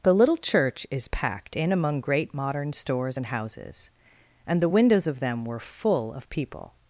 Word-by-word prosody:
The 185 -1 +7
little 245 +11 +6
church 135 - +1
is 135 -3 -4
packed - - -5
in 165 +4 +2
among 150 -5 0
great 140 +4 0
modern 145 +1 -4
stores 130 -2 -1
and 130 -2 -4
houses, 115 -3 -7 0.6
and 170 +1 +1
the 170 - +4
windows 210 -1 +6
of 145 -5 -3
them 120 -3 -3
were 115 0 -7
full 120 - -1
of 135 0 -14
people. 145 -6 -8
140 Hz, 185 wpm, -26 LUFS, 125-170 Hz, 0.6 s, The